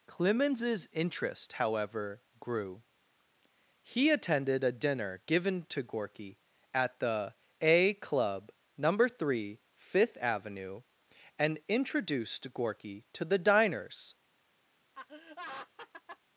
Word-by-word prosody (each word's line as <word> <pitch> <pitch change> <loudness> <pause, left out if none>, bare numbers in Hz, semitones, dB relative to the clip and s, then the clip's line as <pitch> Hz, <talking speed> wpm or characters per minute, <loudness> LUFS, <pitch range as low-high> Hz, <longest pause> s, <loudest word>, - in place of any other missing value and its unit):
Clemens's 235 - +1
interest, 165 +2 -3
however, 105 -1 -3 0.2
grew. 110 -4 -6 1.0
He 270 +6 +3
attended 135 - +2
a 125 - +4
dinner 120 -8 -3
given 180 +3 +1
to 140 - -3
Gorky 105 -3 -9 0.3
at 125 -1 0
the 110 -4 -2 0.3
"A 170 +5 +7
Club," 100 - -2 0.3
number 170 - +4
three 120 - -3
Fifth - - +1
Avenue, 95 -2 -4 0.6
and 155 +1 +1
introduced 185 - -1
Gorky 105 -3 -6
to - - -3
the 195 +4 +2
diners. 215 - +3
135 Hz, 90 wpm, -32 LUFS, -, 1.0 s, A